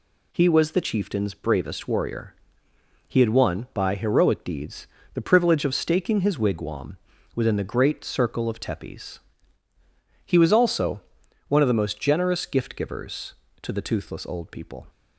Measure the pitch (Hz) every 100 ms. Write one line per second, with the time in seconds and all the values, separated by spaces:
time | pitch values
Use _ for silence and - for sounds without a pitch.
0 | _ _ _ - 175 160 151 185 - 110
1 | 95 101 101 - 113 101 76 - - 110
2 | 71 55 107 _ _ _ _ _ _ _
3 | _ 131 113 120 113 90 123 - 95 98
4 | 107 120 175 110 - 76 76 - - _
5 | - - - 180 170 156 143 - - 180
6 | - 208 190 151 104 85 78 73 - 98
7 | _ _ _ 117 113 104 98 120 139 151
8 | - - 120 - 117 110 - - - 98
9 | - - _ _ _ _ _ _ _ _
10 | _ _ _ 175 165 214 240 - 87 98
11 | _ _ _ _ _ 147 135 113 104 -
12 | - 160 180 175 - 131 - - - 57
13 | - - - - _ _ - 101 - 110
14 | - 87 - 87 82 - - 65 - _
15 | _